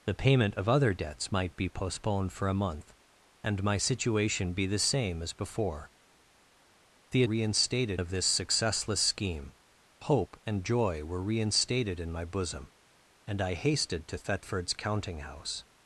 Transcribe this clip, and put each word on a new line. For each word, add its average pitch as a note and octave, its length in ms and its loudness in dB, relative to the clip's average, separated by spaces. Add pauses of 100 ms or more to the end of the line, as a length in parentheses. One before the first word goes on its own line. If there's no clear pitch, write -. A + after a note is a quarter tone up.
The G2+ 100 0
payment B2+ 400 4
of G2 120 0
other B2+ 260 6
debts - 380 -6
might F#2 240 0
be F#2 140 0
postponed G2 640 -2
for - 160 -2
a G2 80 2
month, F2+ 400 -2 (480)
and G2+ 180 0
my G2+ 160 2
situation G#2+ 760 0
be F#2+ 120 0
the G2+ 140 0
same G2 420 0
as E2 120 -6
before F2+ 580 -4 (1200)
the B2+ 140 4
reinstated A2 760 0
of F2 120 -2
this F#2 160 0
successless - 760 0
scheme. D#2 540 -2 (480)
Hope B2 420 0
and G2+ 200 -2
joy G#2 380 2
were F2 200 -4
reinstated G#2+ 760 0
in E2 140 -4
my E2+ 140 -4
bosom, E2 440 -4 (560)
and G2+ 140 -2
I F#2 140 0
hasted F#2 540 0
to - 100 -6
Thetford's - 560 -4
counting G#2 460 -2
house. D2 440 -10 (220)